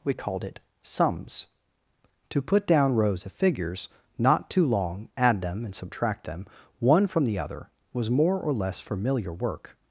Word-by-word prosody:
We - - 0
called - - -5
it - - -9 0.2
sums. - - 0 0.8
To 145 - 0
put 205 +8 +2
down 140 -7 +5
rows 105 -5 +1
of 95 - -10
figures, 90 - -1 0.3
not - - +3
too 180 -3 +4
long, 100 - -2
add 120 -6 +4
them 90 +6 -4
and 100 -3 -8
subtract - - -3
them 90 +5 -8 0.3
one 150 +12 +6
from 165 -6 +1
the 110 -4 -1
other - - -7 0.2
was 120 -3 -2
more 160 +10 +3
or 150 -4 -1
less 95 -6 -2
familiar 105 -2 -2
work. 85 - -6
115 Hz, 170 wpm, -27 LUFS, 95-145 Hz, 0.8 s, one